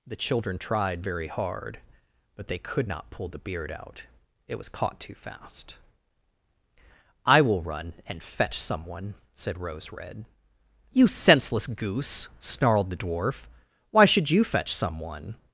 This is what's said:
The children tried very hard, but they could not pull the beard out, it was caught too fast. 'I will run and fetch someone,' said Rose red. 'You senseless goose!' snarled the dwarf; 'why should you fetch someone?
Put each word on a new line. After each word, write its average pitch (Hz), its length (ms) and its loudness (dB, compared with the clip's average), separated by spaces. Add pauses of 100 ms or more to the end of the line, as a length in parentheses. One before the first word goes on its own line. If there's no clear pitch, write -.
The 120 80 -12
children 107 420 -4
tried 95 460 -4
very 85 240 -6
hard, - 520 -8 (560)
but 101 120 -14
they 90 100 -6
could 110 320 -6
not 87 240 -10
pull 92 180 -10
the - 100 -14
beard 85 320 -10
out, - 360 -16 (400)
it 117 100 -10
was - 120 -8
caught - 320 -6
too - 160 -14
fast. - 640 -16 (1500)
'I 139 160 6
will 104 220 0
run 80 320 -10 (120)
and 82 160 -12
fetch - 360 -2
someone,' 87 560 -4 (180)
said - 260 -6
Rose 80 320 -10
red. 95 340 -14 (680)
'You 254 140 8
senseless - 600 6
goose!' 110 600 2 (100)
snarled 104 520 2
the 90 60 -6
dwarf; 87 520 -6 (440)
'why 214 140 8
should 156 260 2
you 208 140 4
fetch - 280 -2
someone? 80 640 -2 (160)